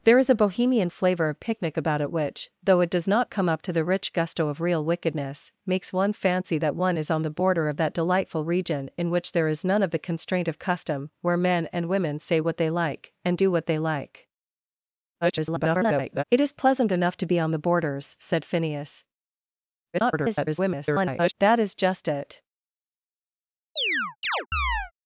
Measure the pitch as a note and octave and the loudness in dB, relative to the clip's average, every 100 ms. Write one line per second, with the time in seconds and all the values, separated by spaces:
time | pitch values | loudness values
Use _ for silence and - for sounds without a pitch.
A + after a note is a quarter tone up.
0 | - B3 C4 A3 G#3 F3+ B3 B3 F3 - | 6 6 6 4 4 2 2 2 0 2
1 | F#3 F3 D#3 D3 - A3 E3 D#3 D3+ D3 | 2 2 0 -2 -6 -4 -2 -2 0 0
2 | D3 E3 D3 - - _ - F3+ E3+ F3+ | 0 -2 -2 -4 -10 _ 2 4 4 0
3 | F3+ G#3+ - - F3+ D#3+ - E3 D#3+ F#3+ | 2 0 0 0 0 0 -2 -2 0 -2
4 | - - E3 - D3+ D3 E3+ E3 D3+ F3 | -2 -2 -2 -2 -2 0 0 0 0 0
5 | E3+ D#3 C#3 C#3 - _ - F#3 - F#3 | -2 -4 -6 -8 -10 _ -2 -2 -2 -2
6 | G3+ G#3 F#3 F3+ - D#3 D#3 E3 F#3 E3+ | -2 0 0 0 0 0 0 0 0 0
7 | D3+ D#3+ D#3 D3+ F#3+ F3 D3+ D3+ D#3+ - | 0 -2 -2 0 0 2 0 0 -2 0
8 | E3 F#3 - D#3+ D#3 F3 F3+ D3 C#3 - | 0 0 0 -4 -2 -2 -2 -4 -4 -4
9 | E3+ F3 - E3+ D#3 D3+ F3+ G#3 F#3 D#3+ | -2 0 0 0 0 0 0 0 0 -2
10 | - E3 - F3+ E3+ D3 - F3+ - C#3+ | -4 -6 -2 -2 -2 -4 -4 -2 -2 -6
11 | C#3+ _ F3 F3 F3+ F3 E3 E3+ E3+ G3 | -6 _ -2 0 2 0 -2 -4 -2 0
12 | D#3+ D3 - E3 D#3+ D#3+ D#3+ E3+ E3 - | 0 -4 0 0 0 0 -2 0 -2 -4
13 | - _ F3+ F3 F#3+ E3+ D#3+ D#3 D#3+ D3 | -14 _ -2 2 2 2 0 -2 0 -4
14 | - - _ _ _ _ _ _ _ _ | -6 -18 _ _ _ _ _ _ _ _
15 | _ _ E3+ D#3+ D#3 E3 D#3 E3+ A3+ D3 | _ _ 0 0 -2 0 2 2 2 0
16 | - - D3 B3 C#4+ - C4 C4+ A3+ F3+ | -2 -6 0 2 0 2 2 2 2 2
17 | F3 - E3+ F3 D#3+ D#3+ F3 F3 D#3 C#3 | 0 -2 -2 0 0 0 0 0 0 -4
18 | - - - E3+ - F3 D#3+ D3 D3 - | -8 -10 -2 -2 -2 -4 -2 -4 -8 -12
19 | _ _ _ _ _ _ _ _ _ F3 | _ _ _ _ _ _ _ _ _ -2
20 | A#3+ D#3 C#3+ F3+ D3 D#3 F#3+ D3+ D3 D3 | 0 0 0 0 -2 0 -2 0 0 0
21 | E3 C3 F3 - G3+ A#3 G#3 - F#3 F#3 | 0 0 0 2 2 4 0 0 0 0
22 | - C#3+ - - _ _ _ _ _ _ | -4 -4 -6 -16 _ _ _ _ _ _
23 | _ _ _ _ _ _ _ - C6+ - | _ _ _ _ _ _ _ -4 -2 -2
24 | C6+ A5+ - G#5 - C6+ C6+ A5 F#5+ _ | -4 -8 -6 -6 -4 -2 0 -2 -6 _